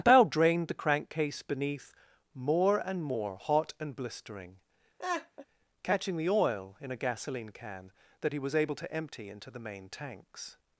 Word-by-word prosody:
Bell 250 0 +12
drained 165 -1 +4
the - - -5
crankcase 150 0 +1
beneath 140 0 -4 0.4
more 175 +10 +4
and 185 -2 -3
more 110 -9 -3
hot 150 +8 +1
and 150 -4 -6
blistering, 100 -7 -9 1.3
catching 195 -2 +1
the 165 +3 0
oil 100 - +2
in 135 - -10
a 130 - -4
gasoline 120 -1 -4
can 95 -2 -12 0.3
that 155 - +1
he 145 - -3
was 140 +2 -3
able 155 -1 +3
to - - -8
empty 150 -9 -6
into 105 0 -13
the 125 - -12
main 100 -4 -10
tanks. - - -11
145 Hz, 155 wpm, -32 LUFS, 110-160 Hz, 1.3 s, Bell